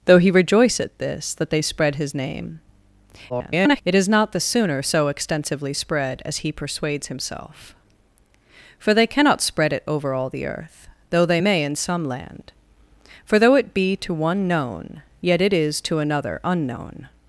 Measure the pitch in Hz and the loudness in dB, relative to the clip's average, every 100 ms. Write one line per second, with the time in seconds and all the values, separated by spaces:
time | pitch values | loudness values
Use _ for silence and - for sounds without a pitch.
0 | - 180 185 185 175 208 247 - - _ | 8 6 8 4 4 4 4 2 -6 _
1 | 131 147 - - 160 156 151 - 151 143 | -8 -6 -10 -8 -4 -2 -4 -2 -2 0
2 | 143 139 131 - - 160 _ _ _ _ | -6 -6 -8 -8 -12 -14 _ _ _ _
3 | _ - - 123 - 170 240 285 - 190 | _ -20 -8 -8 -4 2 2 2 2 2
4 | 190 214 214 175 - 240 202 139 - 165 | 4 2 2 -2 -2 0 0 -2 0 0
5 | 147 139 - 156 147 143 139 147 - 156 | 0 -2 -4 -4 -4 -6 -4 -6 -4 -4
6 | 135 131 - - 156 - 147 - 151 147 | -4 -6 -8 -6 -6 -6 -10 -6 -4 -6
7 | - 127 - - - - - _ _ _ | -8 -10 -10 -10 -14 -20 -20 _ _ _
8 | _ _ _ _ _ - - _ - 214 | _ _ _ _ _ -20 -20 _ 0 2
9 | 226 - 294 - - - 156 151 - 147 | 2 4 2 2 -2 0 0 -2 -4 -4
10 | 143 131 127 135 135 - 160 - - _ | -2 -4 -4 -6 -8 -8 -14 -20 -20 _
11 | _ 175 175 170 202 185 143 147 - 175 | _ 2 4 4 2 2 0 -4 -4 -4
12 | 147 127 - - - _ _ _ _ _ | -4 -6 -10 -18 -20 _ _ _ _ _
13 | - - - 214 233 277 - 196 190 196 | -20 -20 0 4 6 6 2 0 0 -2
14 | - 160 160 196 185 170 127 87 - 151 | -4 -2 0 0 0 0 -2 -8 -12 -18
15 | - _ 175 175 196 185 151 151 - 160 | -20 _ 0 2 4 2 2 -2 -2 -2
16 | 147 147 127 78 - 180 135 - - - | 0 -2 -4 -6 -2 -2 -2 -6 -12 -16
17 | 131 _ | -20 _